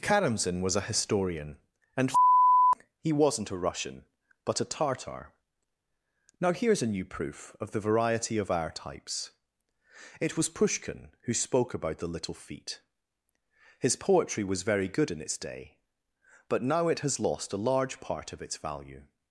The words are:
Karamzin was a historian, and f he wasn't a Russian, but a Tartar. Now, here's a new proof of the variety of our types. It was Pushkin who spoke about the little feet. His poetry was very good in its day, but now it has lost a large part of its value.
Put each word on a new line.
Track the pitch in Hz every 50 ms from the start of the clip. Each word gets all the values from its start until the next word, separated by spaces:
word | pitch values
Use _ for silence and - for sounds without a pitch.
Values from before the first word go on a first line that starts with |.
Karamzin | - - - - 190 139 113 98 - 90 87 90
was | 92 95 92
a | 101 98
historian, | - 107 - - - 117 101 95 92 85 78 73 76 73 _ _ _ _ _ _ _ _
and | 131 131 131
f | 960 988 988 988 988 988 988 988 988 988 988 988 988 - - _ _ _
he | _ 160 151
wasn't | 147 151 143 127 110 101 -
a | 101
Russian, | 90 87 85 - - - 69 67 65 64 _ _ _ _ _ _ _ _
but | 110 113 -
a | 151
Tartar. | - - - 156 139 127 - - - 65 64 65 - _ _ _ _ _ _ _ _ _ _ _ _ _ _ _ _ _ _ _ _ _ _
Now, | 175 175 175
here's | - 247 233 208 -
a | 127
new | 113 104 92 90
proof | - - - 76 71 71 - - - - _
of | 110 101
the | - 110
variety | 98 107 110 113 113 117 113 113 - - 117 107
of | 98 90
our | 92 85 80 80
types. | - - - 71 69 - _ - - - - - _ _ _ _ _ _ _ _ _ _ _ _ - - - - - -
It | 160 156 -
was | 165 156 -
Pushkin | - - 214 - - - - - - 64 65 76 _ _ _
who | - 113
spoke | - - - - 127 117 - -
about | 82 80 80 78 -
the | 87 85 82
little | 82 - - 82
feet. | - - - 76 - _ - - - _ _ _ _ _ _ _ _ _ _ _ _ _ _ _ _ _ - _ _
His | - 131 -
poetry | - - - 196 170 - - - 110 104
was | 92 98 90 -
very | 113 104 101 95
good | 92 - - 151 -
in | 90 76
its | 71 - -
day, | - - 73 64 64 65 - _ _ _ _ _ _ _ _ _ _ _ _ - - _ _
but | 240 110 117
now | 131 156 170 170
it | 165 139 -
has | - 143 - -
lost | 107 87 73 - - - -
a | 98 107
large | 127 131 131 131 131 - -
part | - - 85 78 - - -
of | 80
its | 80 73 -
value. | - - 78 73 71 71 67 67 67 71 _ _ _ _ _